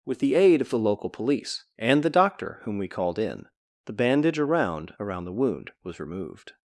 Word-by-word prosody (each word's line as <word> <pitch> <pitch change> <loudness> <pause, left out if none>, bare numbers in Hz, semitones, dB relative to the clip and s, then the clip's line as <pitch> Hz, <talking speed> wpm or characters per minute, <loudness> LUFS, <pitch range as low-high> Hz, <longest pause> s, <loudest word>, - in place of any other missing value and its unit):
With - - -5
the 280 - +1
aid 180 -6 +7
of - - -4
the 125 - +1
local 105 -2 -1
police - - -3
and 130 +7 +4
the 165 - +1
doctor 185 +4 +2
whom 105 -3 -6
we 95 - -5
called 90 +2 -4
in, 110 - -4 0.4
the - - -11
bandage 145 +8 +2
around 105 - -1
around 95 -4 -7
the 90 +5 -9
wound 135 -2 -2
was - - -12
removed. 90 +5 -11
120 Hz, 195 wpm, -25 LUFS, 95-150 Hz, 0.4 s, aid